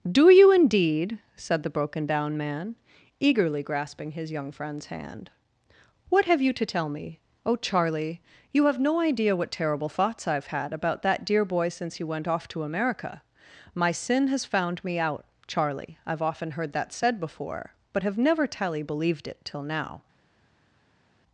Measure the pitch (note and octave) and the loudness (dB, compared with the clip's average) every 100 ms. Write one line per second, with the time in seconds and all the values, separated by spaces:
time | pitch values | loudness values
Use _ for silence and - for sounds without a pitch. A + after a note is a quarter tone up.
0 | F3+ F#3+ E4 F#4 G4 F#4+ C#4+ G#3 E3 D#3 | 2 6 10 12 10 8 6 6 4 0
1 | F#3 A3+ _ - - E3 D#3 D3+ D3 D#3+ | -2 -6 _ -20 -4 -2 -2 -2 -4 -4
2 | D3+ D3+ D3 D3+ D3 D3 G3 A#3 _ - | -2 -2 -2 -4 -4 -6 -8 -14 _ -20
3 | _ _ C#4 A3+ E3 D3 C#3+ D3 D3 - | _ _ 2 2 2 -2 -4 -4 -6 -10
4 | D3+ D3+ D#3+ D#3 C#3 D3 D3 D3 - E3+ | -10 -8 -8 -6 -8 -10 -10 -10 -10 -12
5 | - - F3+ _ _ _ _ _ _ _ | -10 -14 -16 _ _ _ _ _ _ _
6 | - F#4 F#4 E4 C4 B3+ G#3+ F3+ D#3 D3 | 0 0 4 2 2 0 -2 -2 -4 -6
7 | E3 E3 _ _ - A#3 - F#3 E3 D#3 | -10 -14 _ _ -4 -2 0 2 2 0
8 | D#3 E3+ _ - _ C#4+ D4 B3 C#4 E4 | -4 -8 _ -20 _ 2 2 2 0 2
9 | D#4+ A3+ G#3+ F#3 E3+ - D#3 D3 D3+ - | 0 2 2 0 -2 -2 -2 0 -4 0
10 | G3+ A3+ - D3 - C#3+ C#3+ D#3 E3+ - | -2 0 -4 -4 -2 -6 -4 -4 -4 -2
11 | F#3+ - E3+ G#3 G3+ F3 F3 - E3+ - | -2 -2 0 0 2 0 -2 -4 -10 -8
12 | D#3+ D#3 D#3+ E3 - E3 D3+ E3+ B3+ - | -6 -4 -2 -4 -4 -8 -6 -2 -2 -4
13 | - - _ _ - - - F3 F3 E3+ | -10 -14 _ _ -20 -20 -12 -2 0 0
14 | - B3+ C4+ C4+ - G3 F3 F3 F#3 E3+ | 0 0 2 0 -2 -2 -2 -4 -6 -2
15 | D#3+ C#3+ - _ - - D3 C#3 - D#3+ | -2 -4 -10 _ -6 -2 -2 -2 -10 -14
16 | - D#3 D#3+ D#3+ D#3+ C#3+ D#3 D3 - - | -8 -2 -2 -4 -8 -6 -4 -4 -6 -2
17 | A#3+ A3+ D#3+ - D3+ - - _ _ G3 | -2 -2 -8 -8 -8 -8 -12 _ _ -4
18 | G3 G3 C#4 D#4+ C#4+ - F#3 D#3 D3+ D3+ | -2 0 2 2 0 -2 -4 -4 -4 -2
19 | E3 D3+ - - - D3 C#3+ D#3 - - | 0 -2 -6 -14 -12 -10 -6 -6 -6 -12
20 | _ _ _ _ _ _ _ _ _ _ | _ _ _ _ _ _ _ _ _ _
21 | _ _ _ | _ _ _